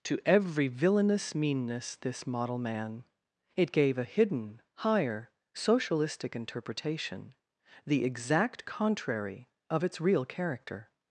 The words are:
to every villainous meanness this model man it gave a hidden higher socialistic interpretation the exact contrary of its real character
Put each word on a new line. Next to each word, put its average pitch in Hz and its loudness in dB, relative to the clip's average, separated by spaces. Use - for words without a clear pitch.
to 143 0
every 165 4
villainous 202 2
meanness 131 -2
this - -6
model 120 -2
man 113 -4
it 180 2
gave 139 4
a 127 -2
hidden 123 0
higher 139 0
socialistic - 0
interpretation 117 -8
the 139 2
exact 131 0
contrary 120 -4
of 156 0
its 180 -4
real 160 2
character 127 -8